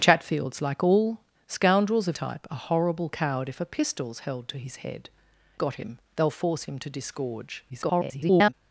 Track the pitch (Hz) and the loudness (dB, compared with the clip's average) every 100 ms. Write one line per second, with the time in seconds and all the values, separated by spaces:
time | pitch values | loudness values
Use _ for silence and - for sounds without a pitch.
0 | - 165 - 151 135 - 143 139 180 202 | 8 6 2 -4 -4 -4 -4 0 4 4
1 | 220 226 _ _ _ - 185 196 202 226 | 4 -4 _ _ _ 2 4 4 4 2
2 | 180 151 131 117 - 135 - 165 175 165 | 0 -4 -6 -8 -10 -10 0 2 2 0
3 | 160 - 151 131 131 - 175 - 302 - | -4 -2 -2 0 -4 -6 -6 -2 -2 -2
4 | 123 117 - 127 120 - 127 - - - | -8 -6 -6 -6 -8 -10 -12 -10 -10 -10
5 | - _ _ _ _ - 143 - - 120 | -16 _ _ _ _ -4 -4 -4 -12 -12
6 | _ - 156 - 175 160 - 139 147 139 | _ 0 0 2 -2 -2 -6 -10 -8 -10
7 | - - 131 110 139 - _ 123 - 175 | -10 -8 -6 -6 -10 -16 _ -6 0 0
8 | - 135 160 180 208 - _ | 0 -4 4 6 6 0 _